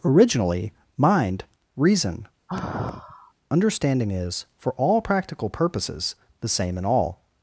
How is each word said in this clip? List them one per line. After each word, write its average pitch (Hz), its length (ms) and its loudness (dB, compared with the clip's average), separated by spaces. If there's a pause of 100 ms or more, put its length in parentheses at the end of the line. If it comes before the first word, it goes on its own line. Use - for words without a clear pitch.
Originally, 107 680 4 (240)
mind, 127 460 2 (320)
reason, 135 520 0 (1200)
understanding 143 600 2
is, 90 340 -4 (140)
for - 140 -2
all 185 280 2
practical 190 500 -2
purposes, 95 680 -4 (260)
the 117 80 -6
same 90 280 -2
in 90 80 -6
all. 101 380 -2 (200)